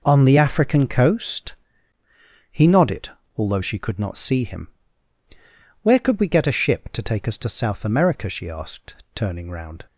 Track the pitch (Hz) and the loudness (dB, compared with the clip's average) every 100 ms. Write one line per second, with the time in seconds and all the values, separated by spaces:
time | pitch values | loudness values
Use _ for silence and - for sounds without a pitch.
0 | - 143 135 143 147 - 143 147 135 - | 4 6 6 6 4 0 0 2 2 2
1 | 131 226 - - - - _ _ _ _ | 2 2 -6 -10 -14 -20 _ _ _ _
2 | _ _ _ _ _ - 160 190 147 - | _ _ _ _ _ 2 6 6 4 -2
3 | - _ _ - 101 98 - 104 - 90 | -10 _ _ -4 -2 -2 -2 -6 -6 -6
4 | 104 - - 131 120 90 82 _ _ _ | -6 -4 -2 -2 -4 -10 -14 _ _ _
5 | _ _ _ - _ _ _ _ 214 254 | _ _ _ -20 _ _ _ _ 2 2
6 | - 202 196 170 147 - - 95 - - | 2 0 2 2 0 -2 -2 -2 -4 -8
7 | - 110 - - 117 - 113 104 107 120 | -4 -4 -4 -4 -4 -2 -4 -4 -2 0
8 | 180 - 95 - 85 80 78 - - - | 0 -2 -8 -8 -10 -10 -12 -14 -20 -20
9 | _ - 104 87 87 85 80 80 - | _ -6 -6 -6 -10 -12 -12 -16 -18